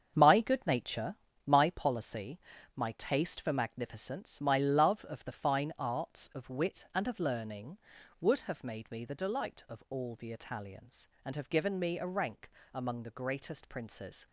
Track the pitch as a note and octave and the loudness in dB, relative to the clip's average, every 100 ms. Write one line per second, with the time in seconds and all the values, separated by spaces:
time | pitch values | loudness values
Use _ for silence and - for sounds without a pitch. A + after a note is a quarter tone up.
0 | _ - D3+ G3+ A3+ C4 - B2+ - - | _ 8 10 10 6 0 2 0 0 -4
1 | A2+ G#3+ _ _ - C#3+ D#3+ - D3 A#2 | -4 -8 _ _ 4 6 6 2 -2 0
2 | - A2+ G2+ D#3+ - - - - A#2 - | -2 -4 -4 -12 -18 -20 -16 -4 -4 -2
3 | - C#3+ F3 - - C#3 A2+ - A#2+ - | 0 2 2 0 -2 0 -2 -4 -8 -4
4 | - C#3+ - - C#3+ C3+ C#3 C#3+ D#3+ G#3+ | -6 -6 -4 -2 2 4 4 6 6 4
5 | - C#3 - - D3 C#3 D3 - B2 B2+ | -6 -10 -10 -2 0 0 -2 -4 -2 -2
6 | E3+ - - C#3 B2+ B2+ F3+ - - F3+ | -4 -2 -2 -4 -8 -2 -2 -2 -4 -4
7 | G#3 - D#3+ A#2 A2 G#2 A2+ G3 - - | -4 -2 -2 -2 -4 -10 -12 -16 -20 -20
8 | - _ F3 C#4 - D#3+ B2+ A2 A2 A2+ | -20 _ 2 2 -2 -6 -6 -8 -8 -8
9 | A#2 C#3+ F#3+ B3 A#3+ - - A#2 - C3+ | -6 -4 -2 -2 -4 -8 -12 -16 -8 -6
10 | B2 A2+ A#2 A2+ - A2+ G2+ F#2+ A2+ - | -6 -8 -10 -8 -6 -6 -8 -14 -12 -10
11 | - _ C3+ C3+ C#3 D#3 F#3+ F#3+ F3 E3+ | -12 _ -8 -6 0 0 2 -2 -2 -2
12 | F3+ F#3+ C#3+ G2+ - - - C3 B2 A#2+ | -4 -4 -4 -6 -20 -20 -12 -6 -4 -4
13 | A2+ - B2+ C3+ - D3+ - C3 A2+ - | -10 -8 -6 -6 -6 -8 -8 -10 -4 -6
14 | F#2+ - - | -4 -10 -10